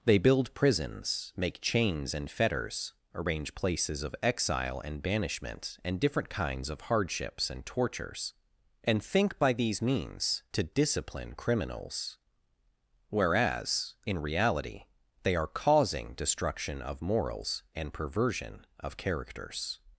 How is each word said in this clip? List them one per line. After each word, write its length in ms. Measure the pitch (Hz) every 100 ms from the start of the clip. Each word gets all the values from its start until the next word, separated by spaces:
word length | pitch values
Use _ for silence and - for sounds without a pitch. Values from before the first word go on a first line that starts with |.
They 140 | - 101
build 360 | 123 131 127
prisons, 760 | - 143 95 92 104 - - - -
make 240 | 90 -
chains 540 | - 117 113 78 67
and 140 | 76 71
fetters, 640 | - 113 67 55 - - _ _
arrange 400 | 90 85 80 73
places 480 | - 95 82 - 73
of 140 | 73 -
exile 560 | 117 120 - 67 64 65
and 220 | 73 73
banishment, 760 | 85 107 82 - 57 55 - -
and 160 | 90 92
different 300 | 143 156 -
kinds 420 | - 76 65 65
of 100 | 73
hardships 720 | - 113 90 - 60 - -
and 120 | 64
tortures, 680 | - - 123 - - - - _ _ _ _ _
and 200 | - 107
think 340 | - 190 196 -
by 160 | 139
these 260 | 117 113 98
means 640 | 113 131 62 50 - - _
to 100 | -
discipline 720 | 85 - 151 - - 69 60
criminals; 840 | 60 - 117 67 58 50 - - - _ _ _ _ _ _ _ _ _
whereas, 840 | 104 90 95 110 60 52 - - - -
in 100 | 90
reality, 680 | 73 82 110 78 62 104 - _ _ _
they 140 | 101
are 260 | 87 78 -
causing 540 | - 151 113 73 57
destruction 680 | 60 73 - 82 - - 69
of 220 | 64 71
morals 640 | 87 110 69 53 50 - _
and 180 | - 76
perversion 720 | - 76 107 123 - 55 52 - -
of 140 | 73 -
characters. 840 | 98 78 - - - - - - -